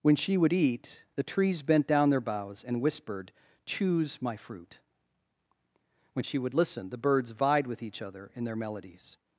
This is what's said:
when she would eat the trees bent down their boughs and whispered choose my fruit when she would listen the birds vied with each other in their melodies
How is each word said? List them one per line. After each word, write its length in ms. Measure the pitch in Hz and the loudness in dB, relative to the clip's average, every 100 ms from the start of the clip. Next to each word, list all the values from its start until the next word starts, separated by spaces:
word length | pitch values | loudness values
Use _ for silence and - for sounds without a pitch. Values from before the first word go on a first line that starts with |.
when 140 | 151 | 6
she 200 | 151 - | 4 2
would 180 | 190 160 | 2 4
eat 500 | 180 143 120 - - _ | 4 2 0 -8 -20 _
the 80 | - | -6
trees 380 | 139 - 190 170 | -2 2 2 0
bent 240 | 139 156 | 2 2
down 240 | 143 147 147 | 4 4 6
their 120 | 139 | 4
boughs 420 | 117 104 101 98 | 0 -4 -6 -10
and 180 | 123 120 | -4 0
whispered 500 | 139 - - 98 92 _ _ _ | 0 -2 -8 -8 -8 _ _ _
choose 560 | - - 196 170 151 - | -10 -2 2 2 0 -4
my 140 | 123 | -6
fruit 460 | 107 - 98 85 - _ _ _ _ _ _ _ _ _ _ _ _ _ | -6 -12 -14 -14 -20 _ _ _ _ _ _ _ _ _ _ _ _ _
when 100 | - | -6
she 140 | - 143 | -4 -4
would 160 | 127 | 0
listen 360 | 135 175 - 95 | 0 0 -2 -8
the 80 | 120 | -2
birds 340 | 143 139 117 | 2 2 0
vied 360 | 110 135 147 127 | -2 2 2 0
with 140 | 117 | -6
each 200 | 110 - | -8 -8
other 300 | 101 95 101 | -12 -12 -16
in 120 | 123 117 | -6 -6
their 100 | 113 | -4
melodies 600 | 107 107 92 87 - - _ | -6 -8 -12 -18 -20 -20 _